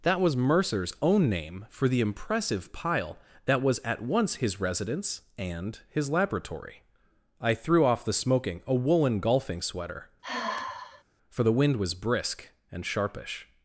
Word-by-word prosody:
That 180 +3 +3
was 170 -6 +4
Mercer's 125 - +2
own 180 +1 +5
name 90 +2 -5
for 135 - +1
the 125 -1 +2
impressive 105 - -2
pile - - -2 0.3
that 135 -1 +3
was 130 -2 +3
at 115 -2 -3
once 205 - +1
his 105 -6 -2
residence 90 -2 -2 0.2
and 95 +4 -7
his 150 -2 -2
laboratory. 180 +6 -2 0.6
I 115 0 +3
threw 155 +9 +4
off 120 -4 +2
the 110 - -1
smoking 105 -6 +1
a 130 - -1
woolen 130 -3 +3
golfing 115 -5 +1
sweater, 90 -1 -6 1.2
for 120 - 0
the 110 -1 +5
wind 140 +2 +4
was 90 -4 -1
brisk 90 - -2 0.2
and 90 +1 -9
sharpish. 105 -1 -4
120 Hz, 150 wpm, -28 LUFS, 100-145 Hz, 1.2 s, own